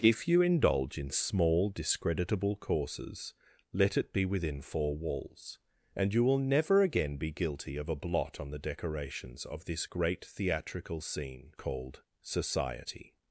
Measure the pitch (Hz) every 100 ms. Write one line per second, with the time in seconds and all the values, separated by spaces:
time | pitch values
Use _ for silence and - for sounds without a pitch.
0 | 110 113 - 175 175 170 87 69 67 -
1 | 69 - - 95 82 82 101 98 78 -
2 | 87 82 87 98 101 101 - 82 69 -
3 | - - - _ _ _ _ 95 123 -
4 | - 101 95 95 82 71 - 78 73 76
5 | 80 69 - - - - _ _ _ -
6 | 98 110 123 135 135 139 160 196 190 90
7 | 76 71 80 78 85 71 - 73 76 76
8 | - 85 67 - 71 73 76 - 80 78
9 | 71 - 64 60 - 76 - 82 - 90
10 | 85 92 - - 95 78 - 90 - 82
11 | - - 67 65 65 - 73 65 65 -
12 | _ _ - 87 - 82 67 60 - -
13 | - _ _